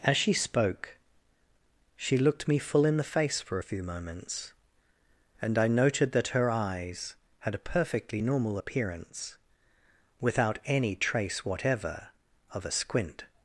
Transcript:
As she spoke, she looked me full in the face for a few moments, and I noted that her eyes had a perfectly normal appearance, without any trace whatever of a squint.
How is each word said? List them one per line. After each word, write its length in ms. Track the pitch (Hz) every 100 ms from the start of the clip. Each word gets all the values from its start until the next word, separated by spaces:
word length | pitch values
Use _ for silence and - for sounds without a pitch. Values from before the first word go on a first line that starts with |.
As 140 | - 139
she 160 | -
spoke, 640 | 180 - 127 104 - - - _ _ _ _ _ _ _ _ _
she 220 | _ - 131
looked 300 | 139 147 -
me 100 | 147
full 280 | - 147
in 120 | 151 156
the 60 |
face 380 | 143 165 147 -
for 180 | - 95
a 40 |
few 220 | - 98
moments, 720 | 90 87 85 87 - - - _ _ _ _ _ _ _ _ _
and 160 | 113 110
I 100 | 113
noted 460 | 117 139 139 131
that 160 | 123 -
her 200 | 127 123
eyes 680 | 113 101 92 90 87 - - _ _
had 160 | -
a 40 | 101
perfectly 640 | - 180 156 113 - 107
normal 380 | 113 139 110 101
appearance, 800 | - 135 104 85 - - - - _ _ _ _ _ _ _ _
without 380 | 120 - 113 107 -
any 300 | 139 117 92
trace 500 | - 117 98 - 101
whatever 640 | 92 131 123 85 76 - _ _ _ _
of 140 | 101 90
a 60 |
squint. 540 | - - 131 85 - - _